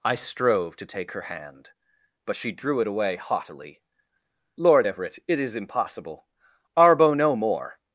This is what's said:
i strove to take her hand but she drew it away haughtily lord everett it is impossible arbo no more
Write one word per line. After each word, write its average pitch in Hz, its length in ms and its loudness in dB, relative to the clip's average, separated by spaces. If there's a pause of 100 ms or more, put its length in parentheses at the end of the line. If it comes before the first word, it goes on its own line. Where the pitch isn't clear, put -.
i 117 120 0
strove 107 600 -2
to - 100 -12
take 92 240 -8
her - 180 -10
hand 73 440 -16 (520)
but 104 100 -4
she - 180 -6
drew 131 280 -4
it 107 80 0
away 101 300 -2
haughtily 76 640 -8 (760)
lord 151 320 6
everett 92 320 -6 (100)
it 165 120 0
is 127 160 -6
impossible 95 720 -6 (500)
arbo 160 400 6
no 147 180 2
more 98 460 -4 (140)